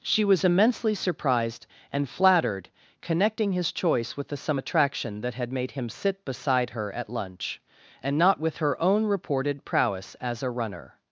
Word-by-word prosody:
She 215 - +3
was 195 -2 +4
immensely 215 +4 +4
surprised 125 - -1 0.2
and 140 -1 -1
flattered, 170 - +3 0.3
connecting 205 +5 +1
his 180 -3 0
choice 125 -9 0
with 140 - -6
the 145 - -4
some 140 0 -1
attraction 135 -6 0
that 125 0 -3
had 125 0 -4
made 130 -1 -3
him 130 -4 -4
sit 195 - -3
beside 130 -1 0
her 105 -4 -5
at - - -6
lunch, 95 -6 -5 0.4
and 140 +2 -1
not 180 +5 +5
with 160 0 -2
her 150 -3 0
own 195 +6 +4
reported 145 -9 -1
prowess 95 -1 0
as 120 -1 -4
a 130 - -1
runner. 115 -4 -6
140 Hz, 175 wpm, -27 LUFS, 120-185 Hz, 0.4 s, not